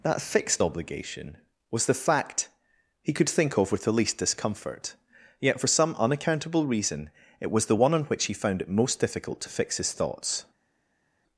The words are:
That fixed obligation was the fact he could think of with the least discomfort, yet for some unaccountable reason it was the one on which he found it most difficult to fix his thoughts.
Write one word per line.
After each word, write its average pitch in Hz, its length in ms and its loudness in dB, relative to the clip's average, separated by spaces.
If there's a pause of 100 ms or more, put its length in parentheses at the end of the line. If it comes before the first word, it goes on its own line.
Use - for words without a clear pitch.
That - 180 2
fixed - 420 0
obligation - 760 -4 (340)
was 117 140 0
the 135 80 2
fact - 540 0 (540)
he - 100 -2
could 147 180 2
think 151 280 2
of 98 140 4
with 98 120 -2
the 110 80 2
least 113 260 0
discomfort, - 800 -4 (460)
yet 135 180 2
for 135 80 0
some 160 320 4
unaccountable 151 680 2
reason 101 440 -2 (320)
it 90 100 -2
was 110 140 4
the 117 100 4
one 131 220 6
on 156 80 0
which - 220 -2
he 104 80 -6
found 95 280 0
it - 80 -6
most 110 300 2
difficult - 420 -4
to - 80 -10
fix - 280 -4
his - 160 -4
thoughts. - 520 -4 (920)